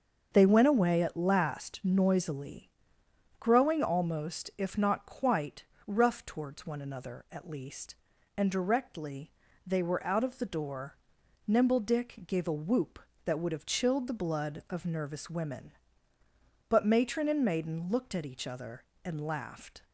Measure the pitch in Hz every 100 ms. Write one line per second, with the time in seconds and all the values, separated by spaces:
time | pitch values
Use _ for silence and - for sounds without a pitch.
0 | _ _ _ 202 190 220 269 269 175 170
1 | 175 170 175 196 156 - - - 185 190
2 | 190 190 175 139 143 - - _ _ _
3 | _ _ _ _ 233 240 285 320 247 175
4 | 175 160 151 - - - 190 - 202 196
5 | - - 262 185 147 - _ _ - 202
6 | 240 - - - 143 143 - 147 139 135
7 | 123 127 - 175 175 147 131 - - -
8 | _ _ _ - 196 190 180 240 - -
9 | 151 139 147 _ _ _ 185 185 170 175
10 | 175 202 254 - 226 165 147 135 139 -
11 | _ _ _ _ - 220 254 254 208 233
12 | 240 - 175 185 170 151 156 247 151 -
13 | - _ - 156 170 160 - - 247 269
14 | 247 226 170 156 151 147 - 175 170 160
15 | 143 151 - 165 156 127 147 _ _ _
16 | _ _ _ _ _ _ _ 226 208 226
17 | 247 - 302 302 233 165 160 165 175 240
18 | 254 180 147 131 139 123 117 123 _ _
19 | 185 156 151 151 113 - - - _